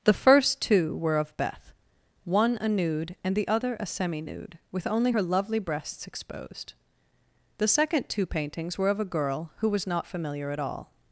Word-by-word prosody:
The 210 Hz, -, +7 dB
first 275 Hz, +4 st, +7 dB
two 180 Hz, -8 st, +3 dB
were 160 Hz, -2 st, +1 dB
of 150 Hz, 0 st, -4 dB
Beth, -, -, -5 dB, 0.5 s
one 220 Hz, +7 st, +3 dB
a 220 Hz, -, -2 dB
nude 170 Hz, -4 st, -1 dB
and 190 Hz, +1 st, 0 dB
the 210 Hz, -1 st, 0 dB
other 230 Hz, +2 st, 0 dB
a 210 Hz, -, -4 dB
semi 175 Hz, -4 st, -3 dB
nude, 160 Hz, +2 st, -11 dB
with 185 Hz, -1 st, -4 dB
only 235 Hz, +3 st, +2 dB
her 230 Hz, -4 st, +2 dB
lovely 195 Hz, +5 st, 0 dB
breasts 160 Hz, -7 st, -5 dB
exposed. -, -, -10 dB, 0.8 s
The 215 Hz, -, +2 dB
second 300 Hz, +4 st, +3 dB
two 200 Hz, -, 0 dB
paintings 165 Hz, +1 st, -5 dB
were 195 Hz, +1 st, +3 dB
of 205 Hz, +1 st, -1 dB
a -, -, +1 dB
girl 155 Hz, -3 st, -3 dB
who 220 Hz, -, +1 dB
was 205 Hz, -3 st, -1 dB
not 175 Hz, -1 st, -2 dB
familiar 145 Hz, -5 st, -5 dB
at 145 Hz, -, -4 dB
all. 140 Hz, -, -6 dB
185 Hz, 190 wpm, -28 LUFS, 160-215 Hz, 0.8 s, The